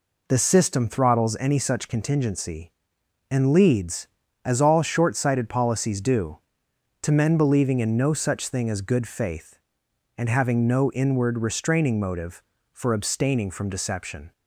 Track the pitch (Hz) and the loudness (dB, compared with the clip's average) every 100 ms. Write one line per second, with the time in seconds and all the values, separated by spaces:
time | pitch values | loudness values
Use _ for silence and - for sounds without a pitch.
0 | _ _ _ 131 - 185 - 135 117 - | _ _ _ 0 4 4 4 -2 -2 2
1 | 127 117 113 107 135 143 - 123 - 117 | 2 4 0 -2 -2 0 0 -4 -4 -6
2 | - 143 120 92 - 80 82 _ _ _ | -2 -2 -2 -4 -8 -10 -14 _ _ _
3 | _ _ _ 135 135 160 202 110 87 - | _ _ _ 0 4 6 6 4 -2 -10
4 | - _ _ _ - 123 147 165 151 - | -14 _ _ _ -4 2 4 4 2 2
5 | 165 - 143 131 113 123 120 113 113 101 | 0 0 -2 -2 -2 -2 0 -2 -4 -2
6 | 101 123 80 76 _ _ _ _ _ _ | 0 0 -2 -10 _ _ _ _ _ _
7 | - 151 151 165 147 143 135 127 110 113 | 0 2 4 4 4 4 2 0 0 0
8 | 139 156 - 127 - 127 113 101 95 123 | 0 -2 -2 -4 -4 -4 -4 -4 -2 -2
9 | 113 - 104 80 - _ _ _ _ _ | -2 -6 -6 -6 -14 _ _ _ _ _
10 | _ - 120 123 123 120 117 127 135 - | _ -6 -2 0 2 2 2 2 0 0
11 | 135 131 120 120 110 - - 165 147 110 | 0 0 0 -2 -4 -2 -2 0 0 0
12 | 95 87 85 - _ _ _ - 127 110 | -2 -4 -8 -12 _ _ _ -6 -2 -2
13 | - - 139 131 98 - 101 - - 92 | -2 -2 0 0 -2 -4 -6 -6 -6 -6
14 | - 78 78 _ | -8 -14 -16 _